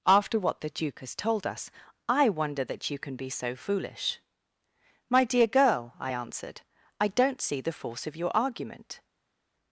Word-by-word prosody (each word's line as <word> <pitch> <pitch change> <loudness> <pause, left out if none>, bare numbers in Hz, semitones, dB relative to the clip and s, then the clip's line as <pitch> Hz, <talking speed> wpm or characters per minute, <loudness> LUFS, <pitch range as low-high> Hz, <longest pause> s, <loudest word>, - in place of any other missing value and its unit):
"After 200 +3 +6
what 185 - -1
the 155 - -4
Duke 150 -2 -4
has 130 - -8
told 220 -2 -1
us, - - -4 0.4
I 290 -2 +6
wonder 155 -8 0
that - - -4
you 145 - -4
can 140 -1 -8
be 130 +1 -7
so 125 -1 -3
foolish." 200 +9 -2 0.9
"My 255 +1 +7
dear 245 -1 +5
girl," 225 - +4
I 130 - -3
answered, 125 -1 -6 0.4
"I 210 - +4
don't 255 +5 +2
see 145 - 0
the 165 +3 -3
force 120 +6 -7
of 155 - -7
your 175 +1 -2
argument. 240 +3 -2
175 Hz, 175 wpm, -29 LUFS, -, 0.9 s, My